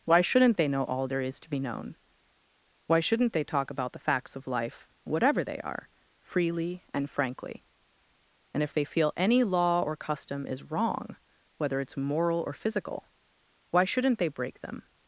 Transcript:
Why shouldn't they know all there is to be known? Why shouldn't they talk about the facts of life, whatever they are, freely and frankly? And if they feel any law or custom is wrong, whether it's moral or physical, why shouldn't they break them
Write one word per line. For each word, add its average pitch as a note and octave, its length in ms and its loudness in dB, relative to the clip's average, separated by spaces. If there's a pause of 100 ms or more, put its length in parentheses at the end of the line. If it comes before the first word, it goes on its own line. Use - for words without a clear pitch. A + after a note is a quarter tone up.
Why E3 180 6
shouldn't B3 360 6
they D#3 100 4
know C#3 180 0
all C3 220 -2
there C3+ 140 -2
is C3 200 -4
to - 80 -20
be D3 100 -2
known? C3+ 360 -6 (920)
Why E3 120 4
shouldn't A3+ 340 2
they D#3 100 0
talk C#3 260 -2
about C3+ 240 -4
the D3 60 -14
facts - 360 -2
of C3+ 140 -10
life, A#2+ 400 -4 (160)
whatever F3+ 400 2
they - 140 -6
are, - 320 -10 (300)
freely E3+ 640 -2 (100)
and C#3+ 160 -2
frankly? - 540 -6 (880)
And D3+ 100 0
if D3 80 -4
they D3 140 0
feel D#3 300 0
any A#3+ 280 2
law F3 380 2
or D#3 160 -2
custom C#3+ 500 -6
is C#3 240 -8
wrong, - 460 -2 (400)
whether C3+ 240 -2
it's - 160 -8
moral E3 500 0
or C#3+ 60 -4
physical, - 540 -4 (640)
why F3+ 140 4
shouldn't B3 340 0
they E3+ 100 0
break - 320 -8
them - 280 -12 (180)